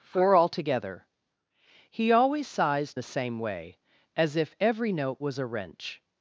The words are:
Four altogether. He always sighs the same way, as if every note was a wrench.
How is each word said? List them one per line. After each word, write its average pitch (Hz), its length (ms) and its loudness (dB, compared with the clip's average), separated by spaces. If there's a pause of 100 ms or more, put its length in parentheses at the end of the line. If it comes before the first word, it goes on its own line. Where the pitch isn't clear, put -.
Four 190 320 4
altogether. 143 680 0 (800)
He 226 240 -2
always 269 360 2
sighs 147 480 0
the 123 80 -8
same 123 380 -6
way, 92 360 -8 (380)
as 160 220 0
if 156 240 -2
every 220 320 0
note 135 280 -4
was 139 200 -6
a 131 80 -4
wrench. 101 560 -10 (180)